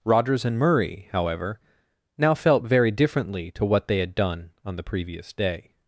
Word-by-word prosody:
Rogers 115 +3 +3
and 120 -2 -1
Murray, 115 - +1
however, 90 +3 -3 0.6
now 155 +1 +4
felt 155 -3 +3
very 120 0 +4
differently 105 - -1
to 95 - -6
what 100 -1 +2
they 100 -3 +1
had 90 0 -4
done 85 -4 -3
on 95 -2 -8
the 85 - -9
previous 85 -2 -8
day. - - -4
105 Hz, 175 wpm, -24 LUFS, 90-125 Hz, 0.6 s, now